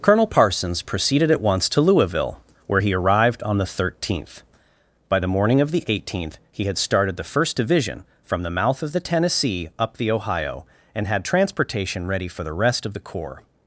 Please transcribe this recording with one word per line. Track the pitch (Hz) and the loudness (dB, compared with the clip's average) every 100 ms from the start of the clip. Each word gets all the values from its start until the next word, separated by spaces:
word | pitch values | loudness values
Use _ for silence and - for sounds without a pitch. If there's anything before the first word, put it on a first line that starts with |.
Colonel | - 214 | 4 4
Parsons | 220 - 107 - 90 85 | 4 4 4 2 -4 -4
proceeded | - 98 - 139 156 | -4 -4 0 2 2
at | 151 | 2
once | 104 92 - | 2 0 2
to | - | 2
Louisville, | 165 190 92 82 64 - _ _ | 4 4 4 0 -4 -6 _ _
where | - 98 | 0 2
he | 101 | 2
arrived | 92 90 104 117 117 | 2 4 4 4 2
on | 107 101 | -2 0
the | 95 | 0
thirteenth. | - 92 - - 87 - - _ _ _ _ _ _ _ | -2 -4 -4 -6 -4 -6 -18 _ _ _ _ _ _ _
By | 95 | 0
the | 92 | 2
morning | 95 104 135 | 2 4 4
of | 147 | 2
the | 165 - | -2 -2
eighteenth | 101 - 95 80 - _ | -4 -4 -6 -6 -10 _
he | - | -4
had | 98 92 | -4 -2
started | - 101 98 87 | 0 2 2 -2
the | |
first | 85 143 160 - | -4 -2 0 -2
division | 110 170 107 62 - _ | 0 0 0 -8 -16 _
from | _ 87 | _ -4
the | 87 | -2
mouth | 87 107 135 | 0 0 -2
of | 151 | -4
the | 175 | -6
Tennessee | - 170 175 - 135 90 80 - | -2 0 0 0 -2 -2 -8 -4
up | 113 - | -6 -2
the | 110 | -2
Ohio, | 110 104 85 73 65 - _ _ | -2 -2 -4 -4 -8 -14 _ _
and | 107 98 | -6 -2
had | 104 | -2
transportation | - 180 196 - - 110 95 92 87 | 0 0 2 0 -2 -2 -4 -4 -4
ready | 95 90 | -4 -6
for | - | -8
the | 78 | -8
rest | 80 117 120 110 | 0 0 0 -6
of | |
the | 98 | -10
corps. | - 95 76 65 _ _ | -10 -10 -10 -14 _ _